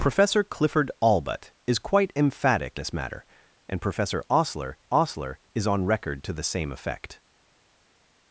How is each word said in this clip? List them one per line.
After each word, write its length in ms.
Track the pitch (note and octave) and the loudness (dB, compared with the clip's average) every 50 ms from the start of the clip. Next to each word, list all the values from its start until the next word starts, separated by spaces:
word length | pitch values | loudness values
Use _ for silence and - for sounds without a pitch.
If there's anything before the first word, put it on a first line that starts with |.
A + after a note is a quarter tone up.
Professor 420 | - C#3 - - G3+ G3+ - G#3+ G3+ | 2 2 4 4 2 4 4 0 0
Clifford 460 | _ - - D3+ D3+ - D#3 C#3+ B2+ - _ | _ 0 0 0 2 2 2 0 0 -2 _
Allbutt 520 | A2+ A2+ G#2 F2 C#2+ C#2 G#1+ - - - _ _ _ | 4 4 4 4 2 -2 -6 -6 -8 -20 _ _ _
is 100 | - B2 | -2 -2
quite 340 | - - - - G3+ G3 F#3+ _ | -2 0 2 2 2 2 2 _
emphatic 640 | C#3+ D3 C#3+ - - - C3+ A#2 F2 C#2+ C2 _ | 2 2 2 0 2 2 2 2 2 0 -4 _
this 180 | C#2+ C2+ - - | -8 -8 -6 -4
matter 320 | D#2+ C2+ A#1 - - - _ _ - _ _ _ _ _ - | -4 -6 -6 -8 -12 -14 _ _ -20 _ _ _ _ _ -6
and 120 | - F2 | -6 -2
Professor 400 | - G2+ F2+ - G#2 - - D#2+ - _ | -2 -2 -2 -2 -2 -2 -2 -4 -2 _
Osler 500 | B2+ D3+ D#3+ - - D#2 C#2 C2 C2+ _ _ _ | 2 2 2 0 -4 -8 -8 -8 -10 _ _ _
Osler 500 | B2 D3 E3 - - D#2+ C#2 C2 C2 - _ _ _ | 2 2 2 0 -4 -8 -8 -8 -10 -12 _ _ _
is 140 | A2+ G2 | -2 0
on 160 | G#2+ G2+ G2 F#2 | 0 0 2 2
record 400 | F#2 A2 G#2+ - D2+ C#2+ C#2 - | 0 0 0 -2 -6 -8 -6 -6
to 80 | - | -8
the 120 | F2 D#2 D#2 | -8 -6 -6
same 280 | - - F2 D#2+ C#2+ | -4 -4 -4 -4 -4
effect. 480 | C2+ - - - B1 - - - - - _ _ _ _ _ _ _ _ _ _ _ _ _ _ _ _ _ _ _ _ _ _ | -8 -8 -8 -8 -8 -8 -12 -20 -20 -20 _ _ _ _ _ _ _ _ _ _ _ _ _ _ _ _ _ _ _ _ _ _